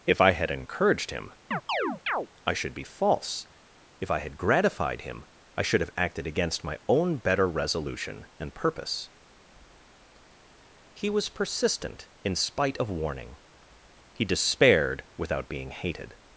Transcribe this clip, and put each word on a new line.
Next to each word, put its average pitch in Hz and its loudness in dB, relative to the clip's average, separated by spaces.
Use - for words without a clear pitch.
If 90 4
I 95 10
had 85 0
encouraged 117 0
him, 55 -8
I 90 0
should - -4
be 69 -10
false; - -2
if 90 -6
I 78 2
had 73 -8
gratified 90 0
him, 60 -12
I - -2
should - 2
have 85 0
acted 85 -2
against 82 -2
my 73 -4
own 160 4
better 95 2
resolution 73 -4
and 73 -6
purpose. - -4
He - -4
was 208 0
persistent - -2
in 95 0
spite - 0
of 113 0
warning, 69 -4
he 113 -2
despaired 85 4
without 76 -2
being 67 -8
hated. - -6